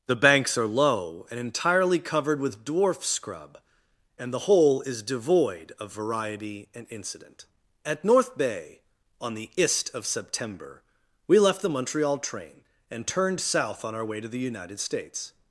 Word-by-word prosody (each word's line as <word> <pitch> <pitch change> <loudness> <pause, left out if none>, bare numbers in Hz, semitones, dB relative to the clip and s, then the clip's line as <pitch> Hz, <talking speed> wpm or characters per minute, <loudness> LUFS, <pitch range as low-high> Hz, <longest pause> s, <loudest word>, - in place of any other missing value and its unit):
The 125 - +2
banks 140 0 +6
are 115 -2 +1
low 110 - +1
and 115 - -9
entirely 175 +9 +2
covered 150 -1 -1
with 115 -6 -5
dwarf 180 +4 0
scrub, - - -4 0.6
and 125 0 -9
the 125 - -2
whole 155 -8 +5
is 120 -5 -7
devoid 125 - 0
of 105 -2 -11
variety 105 -1 -6
and 120 -2 -15
incident. 105 -5 -12 0.4
At 150 0 -4
North 255 +4 +4
Bay, - - -4 0.4
on 120 -3 -7
the 110 +1 -11
ist - - +2
of - - -8
September, - - -6 0.4
we - - +8
left 190 -2 +4
the 200 - 0
Montreal 140 +1 -1
train, - - -9 0.3
and 115 0 -10
turned 185 0 0
south 170 -9 -1
on 110 0 -7
our 110 - -5
way 110 -1 -6
to 115 - -9
the 125 +2 -8
United 115 -5 -8
States. - - -5
130 Hz, 165 wpm, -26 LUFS, 110-175 Hz, 0.6 s, we